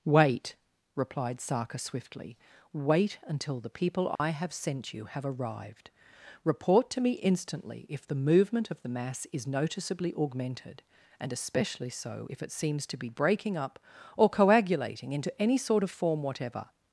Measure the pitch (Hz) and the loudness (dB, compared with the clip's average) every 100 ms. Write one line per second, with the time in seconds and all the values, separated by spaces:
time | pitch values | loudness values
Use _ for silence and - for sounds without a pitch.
0 | 160 151 151 120 - - _ _ _ - | 6 8 8 4 -6 -16 _ _ _ -4
1 | 127 143 120 123 - 127 117 139 - 127 | -4 -2 -4 -6 -4 -2 -2 -8 -6 -8
2 | - - - 117 _ - _ 156 139 156 | -10 -14 -14 -16 _ -20 _ -4 4 4
3 | 208 - - 147 - 127 113 - 175 185 | 4 -2 -6 -4 -4 -6 -8 -2 0 0
4 | 185 - 151 147 170 - - 135 - 110 | -2 0 -2 -2 -6 -4 -4 -4 -6 -10
5 | 110 143 139 127 120 107 104 110 - _ | -8 -6 -4 -4 -4 -6 -12 -16 -20 _
6 | - - - - 160 - - 196 254 - | -20 -20 -20 -2 -2 0 6 6 6 0
7 | 247 247 190 180 - 160 - 113 - 147 | 0 2 2 2 0 -8 -8 -12 -8 -10
8 | - 139 139 175 196 233 220 156 123 123 | -4 -2 6 6 6 0 -2 -6 -6 -6
9 | 123 131 - 143 117 135 160 - - 185 | -6 -8 -8 -8 -4 0 0 -2 -6 -4
10 | 175 - 147 127 127 123 - 135 _ _ | -4 -2 -2 -2 -6 -6 -12 -18 _ _
11 | _ _ - 123 - 131 196 - 123 - | _ _ -6 -6 -2 0 0 -4 -8 -8
12 | 120 107 113 139 - - 156 147 - 131 | -10 -8 -10 -10 -10 -4 -2 -2 -6 -8
13 | 120 113 147 208 214 175 135 - _ - | -10 0 2 2 -2 -4 -6 -10 _ -20
14 | - - 214 - 196 233 190 165 113 110 | -14 4 4 6 6 6 4 -2 -2 -8
15 | 127 143 139 - 214 262 - 214 196 - | -6 -4 -4 0 2 2 2 2 2 -2
16 | 170 156 139 127 123 110 107 _ _ | -2 0 -4 -6 -8 -8 -12 _ _